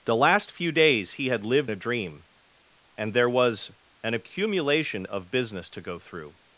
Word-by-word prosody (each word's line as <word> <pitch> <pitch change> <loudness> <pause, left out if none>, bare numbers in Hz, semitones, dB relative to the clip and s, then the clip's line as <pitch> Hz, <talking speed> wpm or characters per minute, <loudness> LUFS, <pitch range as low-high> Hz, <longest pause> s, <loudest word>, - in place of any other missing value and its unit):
The 115 - +1
last 205 - +4
few 170 -2 -3
days 155 - +4
he 140 - -3
had 120 -5 -2
lived 130 +1 +1
a 105 - -4
dream 95 -7 -5 0.7
and 105 +2 -6
there 120 0 +4
was 120 -5 +1 0.3
an 115 - -2
accumulation 155 - -1
of 95 -3 -9
business 100 -8 -4
to - - -12
go 85 - -10
through. 80 -5 -15
115 Hz, 175 wpm, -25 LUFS, 100-145 Hz, 0.7 s, last